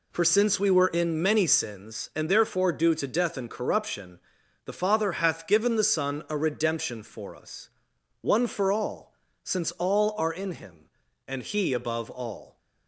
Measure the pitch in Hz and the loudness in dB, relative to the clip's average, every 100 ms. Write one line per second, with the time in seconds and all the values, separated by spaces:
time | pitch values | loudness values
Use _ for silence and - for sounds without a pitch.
0 | _ - 175 202 208 196 196 180 180 170 | _ -2 2 4 2 2 4 6 6 2
1 | 170 160 180 220 165 - 110 98 104 - | 0 0 2 2 4 2 0 -10 -12 -12
2 | - - 156 208 220 185 185 156 165 160 | -8 -4 2 2 2 2 0 2 2 2
3 | 135 160 170 139 120 - 127 202 208 - | 0 0 0 -2 -8 -4 0 0 -2 -10
4 | 92 90 _ _ _ _ - - 185 208 | -10 -16 _ _ _ _ -14 -2 0 2
5 | 208 156 165 151 - 214 233 226 202 - | 0 2 0 0 2 2 4 2 0 0
6 | 143 143 - 151 156 131 156 160 - 117 | -2 -4 -4 0 0 2 0 0 -6 -8
7 | 104 - 98 80 - - - _ _ _ | -10 -10 -10 -10 -16 -18 -18 _ _ _
8 | _ _ 123 214 247 - 190 214 175 87 | _ _ 0 2 2 0 0 2 -2 -6
9 | - _ _ _ - 185 165 - 180 208 | -14 _ _ _ -6 -4 -4 -2 2 2
10 | 214 214 160 165 196 127 95 80 - _ | 2 0 -2 -2 -6 -8 -12 -16 -20 _
11 | _ _ - 131 - 208 175 123 117 117 | _ _ -8 -8 -2 0 2 0 0 -4
12 | 110 127 120 87 73 _ _ _ | -4 -6 -6 -6 -12 _ _ _